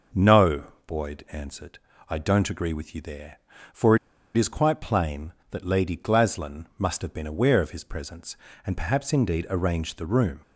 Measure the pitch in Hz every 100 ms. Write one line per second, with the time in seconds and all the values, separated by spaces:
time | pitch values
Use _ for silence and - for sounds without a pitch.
0 | _ 95 101 107 92 73 - _ - 78
1 | 73 73 - 76 71 - 76 - _ _
2 | - 78 78 101 92 85 85 78 76 80
3 | 76 71 76 - _ - - - 113 113
4 | _ _ _ 113 107 - 151 151 - 104
5 | 80 71 82 - _ - 90 95 87 82
6 | - 110 113 - 73 76 80 _ 92 -
7 | 82 - 76 78 131 117 78 78 - 80
8 | 71 80 - - - - - 90 80 139
9 | - 147 95 82 82 92 90 85 80 -
10 | 82 123 101 67 _